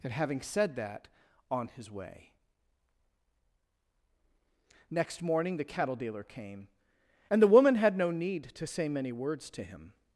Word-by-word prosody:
And 135 -3 -8
having 145 -1 -3
said 205 -8 -1
that, 105 -4 -9 0.4
on 125 -2 -4
his 120 -4 -18
way. 100 -2 -15 2.6
Next 165 +1 -4
morning 170 +1 -1
the 145 - -4
cattle 135 -2 -4
dealer 110 -4 -9
came, 100 -3 -16 0.6
and 210 +2 +4
the 210 - +10
woman 255 +5 +9
had 215 -3 +3
no 175 -2 +1
need 170 -2 -5
to 160 - -9
say 160 0 -4
many 135 -4 -5
words 135 +4 -7
to - - -11
him. 80 +6 -18
145 Hz, 150 wpm, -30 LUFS, 120-175 Hz, 2.6 s, the